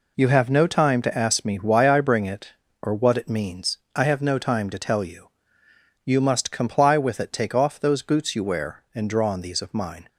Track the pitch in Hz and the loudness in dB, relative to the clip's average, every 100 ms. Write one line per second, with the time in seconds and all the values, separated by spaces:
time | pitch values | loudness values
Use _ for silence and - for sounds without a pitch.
0 | _ - 131 139 123 139 - - 151 123 | _ 0 4 4 4 2 2 2 2 2
1 | - - 113 - 110 98 107 110 139 143 | 0 -2 -2 -2 -4 -4 2 4 6 4
2 | 139 113 95 98 - _ _ _ - 107 | 2 0 0 -8 -14 _ _ _ -6 0
3 | 123 120 - 110 98 90 - - _ - | 2 2 -2 -4 -4 -6 -8 -8 _ -2
4 | 139 139 143 135 - 117 98 95 - 107 | 0 0 -2 -2 -2 -2 -4 -6 -2 -2
5 | 90 82 - _ _ _ _ _ _ _ | -2 -12 -20 _ _ _ _ _ _ _
6 | - 131 135 127 - - 120 - 143 151 | -2 0 2 -2 -4 -4 -2 4 4 4
7 | 131 - 98 - 110 123 147 - 147 139 | 0 -4 -8 -4 -2 2 0 0 -2 -2
8 | - 151 - 113 98 85 73 - _ 110 | 0 -2 0 -4 -2 -4 -4 -10 _ -6
9 | 107 113 110 92 90 87 87 110 87 80 | -2 0 0 -2 -6 -8 -6 -6 -6 -10
10 | 82 | -20